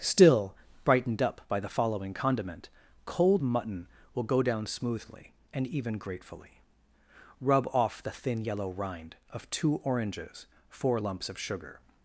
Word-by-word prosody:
Still, 110 - +8 0.3
brightened 125 -5 +4
up - - 0
by 100 - 0
the 105 0 -7
following 100 -4 -2
condiment, 110 - -2 0.4
cold 185 +1 +4
mutton 110 -8 -2 0.3
will 125 - -2
go 130 +3 +3
down 115 -4 -1
smoothly, 115 0 -6 0.2
and 130 -2 -2
even 120 -6 -4
gratefully: 95 -2 -12 0.8
Rub 135 -1 +4
off 110 -7 +2
the - - -5
thin 120 -4 -4
yellow 105 -4 -4
rind 90 -4 -8 0.2
of - - -11
two 150 -1 +1
oranges 120 -7 -4 0.2
four 125 -4 0
lumps 100 -4 -4
of - - -11
sugar. - - -7
115 Hz, 145 wpm, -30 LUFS, 100-130 Hz, 0.8 s, Still